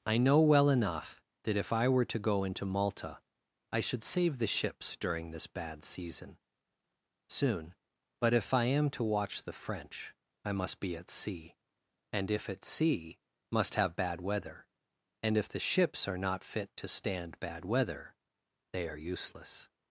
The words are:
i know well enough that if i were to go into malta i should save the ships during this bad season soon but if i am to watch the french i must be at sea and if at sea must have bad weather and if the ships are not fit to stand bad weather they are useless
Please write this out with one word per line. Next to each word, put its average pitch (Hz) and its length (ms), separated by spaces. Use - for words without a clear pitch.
i 107 120
know 135 220
well 147 300
enough 101 520
that 104 120
if 101 160
i 117 160
were 127 180
to - 140
go 101 240
into 95 220
malta 98 560
i 117 80
should 113 240
save 170 360
the 117 80
ships - 500
during 82 340
this 80 160
bad 78 360
season 85 540
soon 87 460
but 117 140
if 120 200
i 120 120
am 143 260
to - 120
watch 107 400
the - 100
french - 600
i 104 60
must 98 280
be 90 160
at 87 140
sea 82 460
and 98 180
if 107 200
at 95 160
sea 87 540
must 110 240
have 92 200
bad 87 260
weather 98 460
and 110 140
if 101 100
the - 120
ships - 480
are 92 100
not 95 260
fit - 340
to - 100
stand 87 520
bad 85 260
weather 101 500
they 90 160
are 78 100
useless - 720